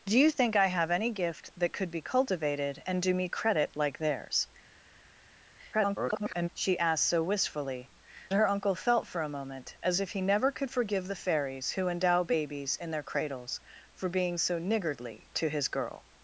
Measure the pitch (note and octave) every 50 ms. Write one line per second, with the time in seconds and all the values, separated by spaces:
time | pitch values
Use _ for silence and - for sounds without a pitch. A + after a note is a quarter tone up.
0 | _ F#3+ G#3 B3 C#4+ D#4 D4 - B3 A#3 G#3 G#3 F#3+ F#3 F3+ F3+ E3 D#3+ F3 F#3
1 | A3 A#3+ A3 F#3+ F3 E3+ D#3+ - - - - F3 F3 E3+ - - G3 E3+ E3 E3
2 | - - - B3+ C4+ - F#3+ D#3+ D#3 D3 D3 C#3+ C#3+ C#3+ C#3 - - F#3 F#3 F#3
3 | F3 F#3 F#3 F#3 F#3 F3+ - - - A3+ G3+ D#3 D3 - - D3+ D3 D3 C3+ -
4 | D#3 D3+ C#3+ A2+ - - - - - - - - - - - - - - - -
5 | - - - - - - - - - - - - - - - A3 G3+ G3+ G3+ -
6 | A#3 B3+ - - G#3 - - F3 F3 E3+ - - - G3 F3+ - E3+ E3+ E3 D3+
7 | - - F3 E3 D#3+ F3 G#3 G3 - - - D3+ C#3+ C3+ C3 B2 B2+ - - -
8 | - - - - - - G3 G3+ G#3+ F#3+ G3+ G3+ - G3+ F#3 - - A#3+ A#3+ A#3+
9 | - - - F3 D#3 D3 D3 C#3 C3+ C3+ C3+ C3 B2+ - - - - F#3 F3 F#3
10 | G3 F#3 - G3 F#3 F#3+ G3+ G#3 A#3+ C#4 C4+ - C#4 B3 - B3+ A#3 G3 G#3 F#3+
11 | F#3 F#3 G3 - - F#3 E3 D3+ C#3+ C3+ C3+ C3 B2+ - - G3 F#3 F3+ F3 F3
12 | F#3 F3+ F3 F3+ F3+ F3 E3+ D#3+ D3+ C#3+ D3 C#3+ C#3 C3+ - - E3+ D#3+ D#3+ D3+
13 | D3 - - D3 D#3 C#3+ C#3 B2+ B2 B2 - - - - - - - - - -
14 | F#3+ F3+ E3+ F#3 F3+ F3+ F3 E3+ - - F3+ E3 E3 F#3+ A3+ G#3+ F3+ D#3+ C#3 B2+
15 | B2 A#2 G#2+ G#2+ - - - - E3 D3+ C#3+ D3 C3+ - - C#3 B2+ - - -
16 | - - - -